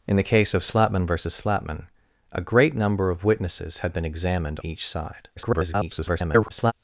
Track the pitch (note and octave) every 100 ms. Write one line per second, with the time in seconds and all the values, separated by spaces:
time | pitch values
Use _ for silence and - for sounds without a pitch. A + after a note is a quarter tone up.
0 | - G2 F#2+ A2 G2+ F#2 - A2+ A2 F#2+
1 | F2 E2 - - G#2+ G2+ - D#2+ F2+ _
2 | _ _ _ - F2 A#2 D#3 B2+ G#2 G2
3 | F#2+ F2 G2+ G#2+ F#2 - F2 - F2+ E2+
4 | E2 D#2+ F2+ F2+ D2+ D#2 E2 D#2+ - E2
5 | D#2 - - - - E2+ D#2+ G2 E2 -
6 | F2 F2 E2+ A2+ G#2+ - A#2 -